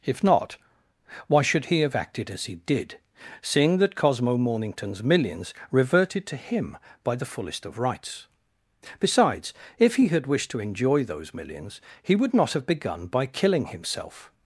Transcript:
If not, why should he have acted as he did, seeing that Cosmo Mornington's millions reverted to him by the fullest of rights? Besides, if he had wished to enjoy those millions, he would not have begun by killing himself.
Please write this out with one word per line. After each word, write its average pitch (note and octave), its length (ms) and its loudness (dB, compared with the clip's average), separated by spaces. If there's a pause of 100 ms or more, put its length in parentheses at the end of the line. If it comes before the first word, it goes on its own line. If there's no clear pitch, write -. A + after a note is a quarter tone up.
If - 200 -4
not, - 340 2 (680)
why D3 140 6
should C#3 240 0
he E3 160 2
have C#3+ 140 0
acted G#2+ 340 -6
as G2 160 -10
he F2+ 100 -10
did, A#2 420 -4 (440)
seeing D#3 360 2
that G3 180 2
Cosmo B2 420 2
Mornington's A2 680 -4
millions A2+ 500 2 (160)
reverted F3 580 2
to D3 100 -8
him B2+ 400 -4 (260)
by A#2+ 120 0
the C3 100 -6
fullest - 400 -10
of - 120 -12
rights? - 500 -6 (720)
Besides, - 540 2 (240)
if A#3 200 4
he C4 100 6
had D#3 180 0
wished C3+ 260 -2
to B2 80 -4
enjoy A#2+ 440 2
those D#2 300 -8
millions, D#2 480 -12 (200)
he F#3 140 2
would B3 180 0
not F3 200 4
have C#3 120 -2
begun F#2 400 -4
by B2+ 200 0
killing E3+ 420 0
himself. - 640 -12 (140)